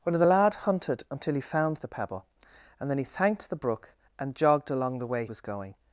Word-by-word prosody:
Well, 170 0 +1
the 170 - +6
lad 195 +4 +7
hunted 195 -4 -1
until 145 +2 -2
he 140 - -1
found 155 +2 0
the - - -10
pebble, 95 -2 -7 0.5
and 135 - -5
then 140 - 0
he 135 - 0
thanked 195 - 0
the 185 - -4
brook 115 -6 -4 0.2
and 135 -1 -6
jogged 150 +1 +4
along 130 -2 -1
the 125 - -5
way 120 -1 -2
was 110 -1 -7
going. 100 -2 -9
140 Hz, 225 wpm, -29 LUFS, 120-170 Hz, 0.5 s, lad